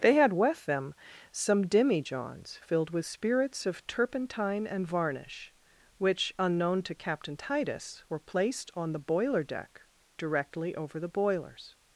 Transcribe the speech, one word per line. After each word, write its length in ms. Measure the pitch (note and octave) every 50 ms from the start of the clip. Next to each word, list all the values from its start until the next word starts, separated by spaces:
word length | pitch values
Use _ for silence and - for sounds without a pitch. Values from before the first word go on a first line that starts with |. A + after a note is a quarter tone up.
They 140 | - A3 C4+
had 180 | D4+ D4 A#3+ F#3
with 320 | E3+ G#3+ C#4 E4 - -
them 300 | - C#3+ C#3 C3+ C#3+ D3 - - - - - - -
some 340 | - - - - G#3 G3+ G3
demijohns 920 | F3 - G#3 B3+ C#4+ G#3 D#3 C#3 - C3+ C3 A#2 A#2+ B2+ - - - - -
filled 300 | - - E3+ D#3+ D#3+ D#3+
with 160 | E3+ E3+
spirits 640 | D#3+ - - - - A3 B3 B3+ C4+ C4+ - - -
of 180 | F#3+ E3+ - _
turpentine 800 | - - - A#3 A#3+ - C4 B3+ B3+ - - G#3 G3 G3+ G#3 G#3+
and 200 | - G3 F#3+ F#3
varnish, 680 | D#3+ F3 F3 E3 D#3 C3+ B2+ C3 - - - - - _ _ _ _ _ _ - _ _
which, 360 | _ F#3+ F#3+ F#3 - - - - -
unknown 440 | F#3+ F3+ F3 E3+ F3 F3 F#3 F#3+
to 120 | F3+ - E3
Captain 420 | - - F3+ D#3 - - - D3
Titus, 680 | - - - C#4 D4 C#4 - A#2 - - - - - - _
were 100 | D#3+ D3+
placed 520 | _ - - F3+ F#3+ A#3+ B3+ - - - -
on 180 | F3 E3+ D#3+
the 60 | D#3 D3+
boiler 440 | C#3+ - D#3+ F3 A3+ C#4 C4 F3
deck 400 | D3 - B2+ F#2+ G2 - _ - - _ _ _ _ _ _ -
directly 560 | E3 D#3 D#3 C#3+ C#3 _ - E3 E3 F3 -
over 260 | - D#3 D3 - D#3+
the 80 | E3 F3
boilers. 680 | - G3+ G3+ G#3 G3 E3+ C3 B2+ B2+ - - - - _ _ _ _